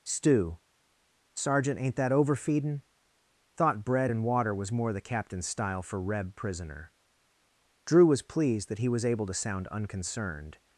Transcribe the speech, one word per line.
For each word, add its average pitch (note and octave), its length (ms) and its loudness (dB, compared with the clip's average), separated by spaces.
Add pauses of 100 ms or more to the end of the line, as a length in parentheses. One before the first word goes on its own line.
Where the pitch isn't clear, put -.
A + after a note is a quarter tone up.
"Stew, G2+ 560 2 (760)
Sergeant? C#3 440 0
Ain't C3 180 -2
that C3 140 0
overfeedin'? D3 720 0 (760)
Thought B2+ 260 0
bread B2+ 280 2
and A2+ 140 0
water A#2+ 300 0
was G2 180 -4
more A#2 220 0
the G2 80 -4
captain's G2+ 460 -6
style F#2+ 360 -4
for G2 180 -6
Reb G2 340 -4
prisoner." E2 580 -8 (920)
Drew E3+ 200 8
was D3 160 6
pleased B2 480 0
that G#2 100 -6
he B2 80 0
was A#2+ 180 0
able A#2 200 0
to F#2+ 80 -6
sound F#2+ 360 -4
unconcerned. F#2 920 -6 (180)